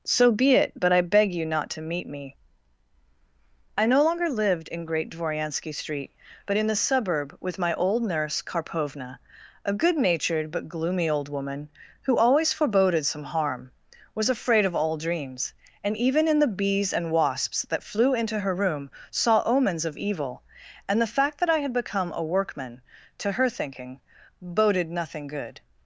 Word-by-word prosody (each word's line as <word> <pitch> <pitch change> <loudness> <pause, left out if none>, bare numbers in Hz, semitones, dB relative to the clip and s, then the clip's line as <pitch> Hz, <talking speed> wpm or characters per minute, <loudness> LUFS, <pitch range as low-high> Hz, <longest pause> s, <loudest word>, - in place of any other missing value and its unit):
so 245 -1 +6
be 255 +4 +5
it, - - +3
but 180 0 +2
I 180 0 +6
beg 205 +3 +4
you 170 -2 -3
not 155 -1 -2
to 155 - -6
meet 170 +3 -5
me!" 140 -1 -10 1.4
I 215 - +4
no 260 +5 +5
longer 340 +2 +1
lived 200 - 0
in 170 -1 -7
Great 160 -1 -2
Dvoryansky 155 -1 -4
Street, 145 -2 -6 0.3
but 200 0 +1
in 215 - +2
the 220 0 +1
suburb 180 - 0
with 185 +1 -6
my 170 -2 +1
old 195 +6 +1
nurse 155 -8 -1
Karpovna, 145 -6 -5 0.4
a 200 - -1
good 335 +11 +2
natured 165 - +1
but 160 - -5
gloomy 170 +1 -1
old 145 -2 -1
woman, 140 +1 -6 0.3
who 260 -3 +1
always 290 +7 +5
foreboded 190 - +2
some 150 +2 -1
harm, 145 -5 -3 0.4
was 215 0 +1
afraid 235 -4 +3
of 180 -3 -1
all 160 +1 0
dreams, 150 -6 -4 0.3
and 205 +1 -1
even 265 +8 +2
in 305 -1 +4
the 285 -9 +3
bees 200 0 0
and 165 -1 -2
wasps 165 0 +1
that - - -2
flew 245 +5 +2
into 225 -2 -1
her 195 -2 -1
room 160 -8 -1 0.2
saw 225 -2 +3
omens 215 - +2
of 160 -3 -5
evil, 145 -11 -4 0.5
and 200 +3 +3
the 230 -2 0
fact 285 +3 +1
that 355 +1 0
I 320 -1 +4
had 280 -3 -3
become 200 -7 -2
a 165 - -3
workman, 155 -8 -3 0.4
to 200 - -1
her 255 +5 +2
thinking, 130 - -8 0.4
boded 180 -1 +2
nothing 160 -4 -6
good. 145 0 -8
180 Hz, 175 wpm, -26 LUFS, 155-220 Hz, 1.4 s, so